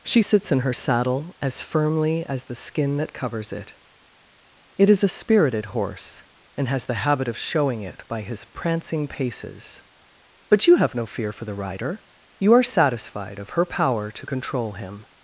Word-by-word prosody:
She 235 - +6
sits 210 -3 +3
in 135 -2 +4
her 130 -1 0
saddle 125 +6 0
as 135 -2 -2
firmly 155 +1 0
as 135 -2 -5
the 125 - -9
skin 140 +3 -2
that 155 - -4
covers 115 -4 -6
it. - - -10 1.0
It 200 +1 +6
is 210 -2 +6
a 200 - +5
spirited 145 - +2
horse, 100 - -5 0.3
and 140 -2 -2
has 130 -2 -1
the 115 -5 -3
habit 140 -2 +1
of 115 - -4
showing 135 -8 0
it 95 - -11
by 115 -2 -5
his 105 +1 -8
prancing 165 -3 -3
paces. 125 -6 -7 0.7
But 210 0 +6
you 350 0 +10
have - - +2
no 120 -2 -3
fear 110 -2 -5
for 110 - -11
the 105 - -6
rider: 100 - -6 0.4
you 200 +3 +5
are 245 +2 +9
satisfied 120 - +1
of 100 +8 -11
her 170 - +4
power 115 -11 -1
to 105 - -10
control 130 -4 -4
him. 100 +2 -12
130 Hz, 180 wpm, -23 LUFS, 110-165 Hz, 1.0 s, you